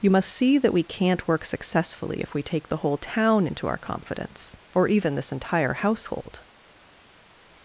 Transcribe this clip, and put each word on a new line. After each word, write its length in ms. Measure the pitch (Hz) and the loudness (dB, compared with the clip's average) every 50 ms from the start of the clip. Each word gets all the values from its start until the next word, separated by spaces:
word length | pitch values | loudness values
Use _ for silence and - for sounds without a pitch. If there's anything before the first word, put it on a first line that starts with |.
You 80 | - 196 | 6 6
must 240 | 190 190 185 - - | 6 6 4 2 0
see 240 | - 247 254 277 | 2 4 4 6
that 160 | 285 262 220 - | 6 4 4 4
we 100 | 180 160 | 2 0
can't 440 | - - - 185 180 185 170 - | 0 -2 0 2 2 2 2 2
work 180 | - 160 156 - | 0 0 0 0
successfully 720 | - - - - - - 170 160 - - - - - 156 - | -6 -6 -4 -6 0 0 0 0 0 -4 -4 -4 -6 -6 -6
if 120 | - - - | -6 -4 -6
we 100 | 147 143 | -6 -4
take 240 | - - 151 - | -2 -4 -4 -2
the 100 | - 156 | -4 -6
whole 200 | 160 - 147 143 | -2 0 -2 -2
town 500 | 147 - - - 226 220 226 220 214 185 | -2 -4 -6 -2 0 2 4 4 4 2
into 220 | 143 - - - | 0 -2 -4 -4
our 100 | - 62 | -4 -4
confidence. 760 | - - - - - - - - - - - - - - - - - - - - | -4 -6 -8 -8 -8 -8 -8 -8 -8 -8 -10 -10 -12 -12 -12 -14 -18 -20 -2 0
Or 140 | 185 185 | 2 2
even 280 | - 214 214 185 160 139 | 4 4 2 2 2 -2
this 160 | 139 135 - | -2 -4 -4
entire 420 | 139 131 - - - 170 143 127 123 | -6 -8 -4 -2 0 0 2 0 0
household." 680 | - - 202 220 - - - - - - - - - - - - - - - - - - - - - - - - - - - - - - - - - | 0 0 0 0 0 -4 -6 -6 -8 -8 -12 -18 -20 -20 -20 -20 -20 -20 -20 -20 -20 -20 -20 -20 -20 -20 -20 -20 -20 -20 -20 -20 -20 -20 -20 -20 -20